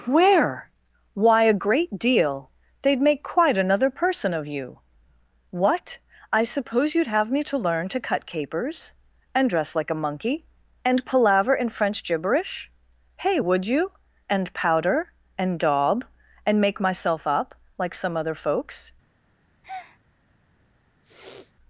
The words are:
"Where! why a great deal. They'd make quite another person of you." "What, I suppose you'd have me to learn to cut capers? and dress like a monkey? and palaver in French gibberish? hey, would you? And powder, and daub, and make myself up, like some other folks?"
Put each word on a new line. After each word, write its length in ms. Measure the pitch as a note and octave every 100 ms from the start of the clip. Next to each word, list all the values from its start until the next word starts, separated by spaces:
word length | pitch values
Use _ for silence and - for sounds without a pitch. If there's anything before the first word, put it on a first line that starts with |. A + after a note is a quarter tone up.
| -
"Where! 600 | D4 F#4 F#4 E3+ B2+ - _ _ _ _
why 300 | - A3 A3+
a 100 | A3+
great 460 | G#3 G3+ C4 F4 G3+
deal. 500 | A#3+ B3 D3 C#3 - _ _ _
They'd 180 | C#4 C4
make 220 | C#4+ D4
quite 340 | - - E4
another 360 | G3 F#3 G3 C4
person 420 | - F4+ F4+ G3
of 140 | E3+ D3
you." 320 | C#3+ B2+ - _ _ _ _ _ _ _
"What, 480 | F3 G3 F4+ - - _ - -
I 100 | A3
suppose 520 | A3+ - - A#3 D4+
you'd 100 | E4
have 240 | C#4 G#3+ G#3+
me 140 | C4+
to 160 | D4 C#4
learn 300 | F3+ E3 F#3
to 100 | B3+
cut 260 | - G3
capers? 680 | - E3 C#3+ D#3+ B3+ E4 - _ _ _ _
and 120 | C4 C4
dress 280 | E3+ D3+
like 160 | D#3+ D#3
a 100 | D#3
monkey? 460 | D3+ D3 A3+ D#4 _ _ _ _
and 220 | B3+ B3+
palaver 480 | - C4 A3 G3 G#3
in 160 | C#4 A#3+
French 320 | - G3+ G#3
gibberish? 720 | - E3 F3+ C#4 F#4+ - - _ _ _ _
hey, 240 | - F#4 F#4
would 300 | F3 F#3 F#3+
you? 240 | C4+ F#4+ _ _ _ -
And 240 | G3 F#3
powder, 580 | - F3 D#3+ E3+ C4+ F4 _ _ -
and 220 | F#3 E3+
daub, 460 | E3 C#3+ C#3+ A3 - _ _ - -
and 140 | G#3
make 200 | G3+ G#3
myself 460 | F#3+ F#3 F#3 D#3+ D#3
up, 300 | D3 C4 - _ -
like 180 | F3+
some 220 | - F3+ E3
other 200 | D#3 D#3
folks?" 560 | D3+ D3+ - - - _ _ _ _ _ _ _ - F#5+ - _ _ _ _ _ _ _ _ _ _ _ _ - - - - _